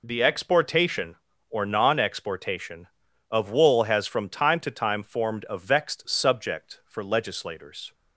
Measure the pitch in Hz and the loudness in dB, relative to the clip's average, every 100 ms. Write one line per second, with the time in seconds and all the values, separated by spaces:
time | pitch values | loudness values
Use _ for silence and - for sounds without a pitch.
0 | 117 120 127 156 - 175 156 165 175 - | -6 2 2 2 2 2 4 2 2 -2
1 | 85 82 _ _ _ 110 101 104 123 151 | -8 -10 _ _ _ -4 0 4 4 4
2 | 104 - 107 95 - 92 - 85 90 _ | 0 -2 -8 -6 -4 -6 -8 -14 -18 _
3 | _ _ _ 110 98 120 160 117 107 107 | _ _ _ -2 0 6 6 6 4 2
4 | 98 113 101 - 147 165 147 - 110 104 | 0 -4 -6 0 0 2 -4 -4 -2 -2
5 | 101 120 110 110 - 98 90 143 - - | -4 -4 -4 -4 -8 -10 0 0 0 -14
6 | - - 139 123 107 80 _ - _ - | -6 0 0 0 -4 -8 _ -20 _ -12
7 | 98 110 104 - 87 80 71 - - _ | -2 -2 -2 -10 -10 -12 -16 -18 -18 _
8 | _ | _